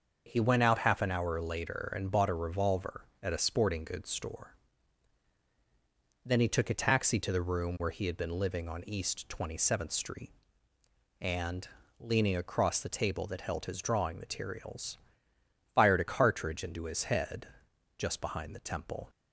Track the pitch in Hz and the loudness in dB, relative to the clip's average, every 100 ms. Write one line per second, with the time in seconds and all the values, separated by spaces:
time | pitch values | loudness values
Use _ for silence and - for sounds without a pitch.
0 | _ _ - 120 110 123 120 113 113 101 | _ _ -4 2 4 6 6 6 4 4
1 | 98 90 87 82 82 82 85 - - - | 2 0 0 -2 -2 -4 -4 -6 -6 -4
2 | 95 101 98 82 82 92 98 92 87 - | 0 4 4 2 -2 2 2 2 -2 -10
3 | - _ 95 82 - - 104 82 80 82 | -18 _ -4 0 0 4 2 2 -4 -8
4 | - - - - - - _ _ _ _ | -6 -6 -6 -10 -16 -20 _ _ _ _
5 | _ _ _ _ _ _ _ _ _ _ | _ _ _ _ _ _ _ _ _ _
6 | _ _ 123 123 117 - - 110 - 131 | _ _ 2 4 6 4 2 0 2 2
7 | - 104 - 92 87 87 87 87 85 - | 2 0 2 0 0 0 0 -2 -4 -2
8 | 95 85 85 85 98 87 82 82 95 104 | -4 -2 -4 0 -2 -2 -6 -8 -6 -4
9 | 90 - - - 82 80 - 107 82 - | -4 -6 -8 -8 -6 -2 0 0 -2 -4
10 | - - - - _ _ _ _ _ _ | -4 -10 -12 -18 _ _ _ _ _ _
11 | _ _ 90 90 85 90 - - _ _ | _ _ -4 -2 -2 -6 -10 -20 _ _
12 | 117 113 104 90 87 - 95 - - - | 0 4 4 2 -2 2 2 2 -6 -2
13 | 104 90 92 92 - 82 - 90 - 110 | -2 -2 -4 -6 -4 -4 -4 -6 0 2
14 | 82 92 - - 98 92 - - - - | 0 -4 -10 -8 -6 -8 -10 -10 -10 -12
15 | _ _ _ _ _ _ _ - 107 90 | _ _ _ _ _ _ _ 6 6 6
16 | 85 - 123 - 80 78 85 85 82 80 | 2 4 2 4 -6 -6 -6 -6 -6 -6
17 | - 80 73 - - - _ _ _ _ | -2 -2 -2 -8 -12 -20 _ _ _ _
18 | 87 - 76 - 78 98 - 82 - - | -4 -4 -6 -6 -8 -10 -6 -8 -6 -10
19 | - _ _ | -10 _ _